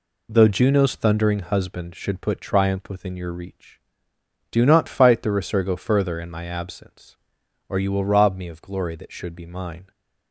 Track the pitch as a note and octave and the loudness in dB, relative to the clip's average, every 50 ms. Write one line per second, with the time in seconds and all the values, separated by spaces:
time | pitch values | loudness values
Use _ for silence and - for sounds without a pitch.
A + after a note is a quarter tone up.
0 | _ _ _ _ _ - G#2+ A2+ A2 A2 G2+ - B2 C3+ C#3 C#3 C#3 C#3 - _ | _ _ _ _ _ 0 6 6 6 6 6 4 2 4 4 4 2 2 0 _
1 | - G#2+ G#2+ G#2+ A2 G#2+ G#2 G2+ F#2 - G2+ G2 F#2 F#2 - F2+ E2+ F2 E2+ - | 0 2 2 2 2 0 0 -2 -4 -2 -2 -2 -2 -2 -6 -10 -10 -10 -12 -8
2 | - - F#2+ - - G#2+ G2 - - - - G2 G2 F#2+ F#2+ F#2 _ - G2+ - | -6 -6 -6 -4 -4 -4 -4 -4 -6 0 2 2 2 2 0 -2 _ -10 -12 -8
3 | - F#2 F2+ F2+ F2+ F2 F2 F2 F2 - _ _ - - _ _ _ _ _ _ | -8 -8 -8 -6 -6 -6 -6 -6 -10 -12 _ _ -20 -20 _ _ _ _ _ _
4 | _ _ _ _ _ _ _ _ _ _ - A#2 A#2+ C3+ D#3 E3 D3+ - - - | _ _ _ _ _ _ _ _ _ _ 0 2 4 6 4 4 2 -2 2 4
5 | C3 B2+ A#2 - - A2 G#2 G2 F#2 - - G2 F2+ F#2+ F2+ F2 - - G#2+ G#2 | 6 6 6 4 0 -2 -2 -2 -4 -2 -2 -2 -2 -2 -4 -6 -2 0 0 0
6 | F#2+ F2+ E2+ E2 E2+ E2+ E2 E2 E2+ E2+ F2 F2 F2 F2+ - - - - _ _ | 0 -2 -6 -6 -8 -10 -10 -10 -8 -8 -6 -8 -8 -8 -12 -18 -20 -20 _ _
7 | - - _ _ _ _ _ _ _ _ _ _ _ _ F#2+ F#2+ G2 G2 G2 G2 | -20 -20 _ _ _ _ _ _ _ _ _ _ _ _ -4 -2 -2 0 -2 -2
8 | G2 G2+ G#2 G2+ G#2 G2+ F#2 F#2 F2+ F2 E2 D#2 - - G2 F#2+ F2+ E2+ E2 D#2+ | 0 2 4 4 4 4 2 -4 -10 -10 -12 -14 -14 -8 -6 -4 -4 -4 -6 -8
9 | - - - - - F2 E2 E2+ E2+ E2+ F2 F#2 F#2 F2 D#2+ E2 F#2+ _ _ _ | -12 -16 -12 -10 -10 -10 -10 -10 -14 -12 -10 -8 -8 -8 -10 -12 -16 _ _ _
10 | _ _ _ _ _ _ | _ _ _ _ _ _